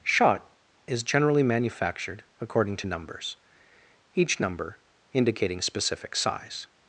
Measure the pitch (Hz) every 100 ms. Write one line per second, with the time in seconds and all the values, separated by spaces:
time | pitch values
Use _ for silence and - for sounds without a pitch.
0 | - - 208 98 - _ _ _ - 120
1 | 120 143 147 147 131 117 120 - 90 -
2 | - 101 - _ 113 117 101 98 98 85
3 | 80 - - - _ _ _ - _ _
4 | _ - 175 - 101 87 82 - _ _
5 | _ 131 117 110 95 90 - 104 - -
6 | - - - - - - - _